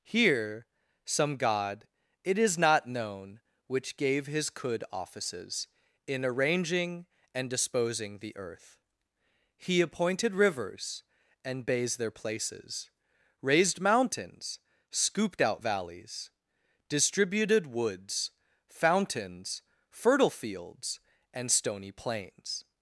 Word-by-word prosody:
Here 115 - +3 0.4
some 145 -1 +2
god 105 -5 -1 0.4
it 190 +2 +1
is 220 -6 +4
not 155 -5 +6
known 105 -4 -8 0.3
which 130 0 -3
gave 140 0 +1
his 150 +1 -1
could 120 -6 -5
offices - - -6 0.4
in 130 -1 -2
arranging 175 +6 +1 0.3
and 130 0 -3
disposing 115 -4 0
the 105 +1 -12
earth. - - -14 0.8
He 180 -1 +1
appointed 180 +6 +1
rivers 200 -2 +1 0.4
and 130 -2 -6
bays 120 -1 +1
their 115 -3 -3
places, 110 0 -6 0.5
raised 165 +6 +5
mountains, 225 +6 +1 0.3
scooped 200 -2 +1
out - - +2
valleys, 90 -3 -5 0.6
distributed 205 +7 +4
woods, 110 -6 -3 0.3
fountains, 160 - 0 0.3
fertile - - +5
fields, - - -7 0.3
and 125 -1 -2
stony 100 -1 +3
plains. 110 -2 -6
135 Hz, 100 wpm, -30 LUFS, 110-175 Hz, 0.8 s, not